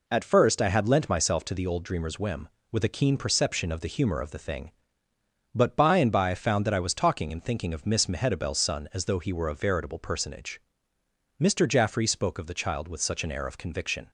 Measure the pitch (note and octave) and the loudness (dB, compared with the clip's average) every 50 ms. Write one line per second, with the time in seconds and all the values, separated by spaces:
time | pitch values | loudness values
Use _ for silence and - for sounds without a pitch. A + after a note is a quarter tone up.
0 | _ _ A#2 A2+ - - - G3 D3+ A2 - - A2+ F#2+ F#2 A2 G2+ A2 C3+ D#3 | _ _ -2 -2 2 6 6 8 8 8 4 2 0 2 2 2 4 4 4 2
1 | C3 - F#2+ E2 - - F2 D#2+ - - G2 F2 F2+ F2+ F2 F2 F2 - F#2+ E2+ | 4 2 0 0 2 2 0 0 -2 -4 -4 -2 -2 -2 -2 -4 -4 -4 -4 -2
2 | E2 D#2+ - - G2 G#2+ E2 C#2 D2 - _ _ _ _ - A2 G2+ G#2+ - - | -2 -4 -4 -4 -4 -4 -4 -6 -10 -14 _ _ _ _ 0 0 0 0 0 2
3 | D3 C#3 C#3 C3 - A2 - - D3 - - - - F2 D#2+ E2 - E2 - - | 2 2 2 0 0 0 2 2 0 0 0 -4 -4 -4 -4 -4 -4 -6 -2 0
4 | C#3+ G#2+ D#2+ B1+ B1+ D#2 - D#2 - - D2+ C2 C#2 E2 _ _ _ _ _ _ | 0 0 0 -2 -4 -6 -8 -10 -8 -8 -8 -8 -8 -14 _ _ _ _ _ _
5 | _ _ _ _ _ _ _ _ _ _ _ A2 B2 A#2 - - D3 D#3 F#3 F#3+ | _ _ _ _ _ _ _ _ _ _ _ 2 2 2 4 4 4 6 6 6
6 | C#3+ A2+ G2+ G2+ F#2+ F#2 F2+ - - A#2 G#2 G2+ G2+ A2 G2+ F#2 F2 G2 - - | 4 4 4 4 2 2 0 0 0 0 0 2 2 2 0 0 0 -2 -2 2
7 | E3+ E3+ - - - D#2 D#2+ D#2+ - - A#2+ G#2+ - F2 D#2+ D#2 - G#2 A2 G#2+ | 2 2 2 0 -4 -6 -6 -6 -4 -4 -4 -2 -2 -4 -4 -2 -2 0 0 0
8 | - - F2+ C#2+ - C3 G2 D2+ - C#2+ C#2+ - - - D#2+ D2 D2 - - G2 | 0 -2 -2 0 0 0 0 0 -2 -4 -2 -2 -2 -2 -2 -6 -8 -8 -8 -6
9 | - - G2 F2 - G2+ F2+ E2 E2 D#2 D2+ C#2+ - G2+ F#2+ E2 C#2+ C#2+ - - | -2 -2 -2 -2 -2 -4 -2 -2 -2 -4 -2 -2 0 0 0 0 -2 -6 -10 -10
10 | - - F2 - - D2+ D2 - - - - - _ _ _ _ _ _ _ _ | -6 -6 -4 -4 -4 -8 -8 -12 -12 -14 -14 -14 _ _ _ _ _ _ _ _
11 | _ _ _ _ _ _ _ _ C#3+ G3+ - - F#3 A#2+ C#3+ C3 A2 G#2 - A2+ | _ _ _ _ _ _ _ _ 0 0 4 2 2 4 6 4 4 4 2 -2
12 | A2+ - - - G#2 F#2 - - E2 D#2+ F2 - - F#2+ D#2+ C#2+ D#2+ E2+ F2 D2+ | 0 -2 -2 -2 -2 -2 -2 -4 -8 -8 -8 -4 -4 -4 -4 -4 -6 -8 -6 -6
13 | - - F2 - - E2 C#2 C#2 C2+ C2 - - - F2 E2 F#2+ F2 - - - | -4 -4 -4 -4 -4 -4 -4 -4 -6 -6 -8 -8 -10 -6 -6 -6 -6 -4 -6 -8
14 | B1 - | -8 -12